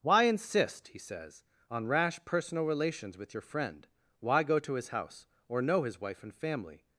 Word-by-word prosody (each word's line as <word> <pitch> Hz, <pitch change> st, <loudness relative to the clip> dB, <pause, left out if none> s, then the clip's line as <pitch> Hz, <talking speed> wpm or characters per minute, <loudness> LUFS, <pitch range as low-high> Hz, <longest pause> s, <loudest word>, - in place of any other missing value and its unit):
"Why 230 Hz, -, +8 dB
insist," 225 Hz, -4 st, +2 dB
he -, -, -16 dB
says, -, -, -12 dB, 0.3 s
"on 115 Hz, -1 st, -4 dB
rash 170 Hz, +4 st, +3 dB
personal 170 Hz, -1 st, 0 dB
relations 155 Hz, -, -1 dB
with 105 Hz, -, -13 dB
your -, -, -6 dB
friend? 75 Hz, -2 st, -5 dB, 0.3 s
Why 155 Hz, -, +4 dB
go 155 Hz, 0 st, +4 dB
to 145 Hz, -2 st, -6 dB
his 125 Hz, -2 st, -4 dB
house, -, -, -6 dB, 0.2 s
or 125 Hz, +1 st, -1 dB
know 170 Hz, +5 st, +3 dB
his 110 Hz, -6 st, -6 dB
wife 100 Hz, 0 st, -8 dB
and 105 Hz, -2 st, -12 dB
family?" 110 Hz, -, -6 dB
150 Hz, 190 wpm, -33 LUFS, 110-165 Hz, 0.3 s, Why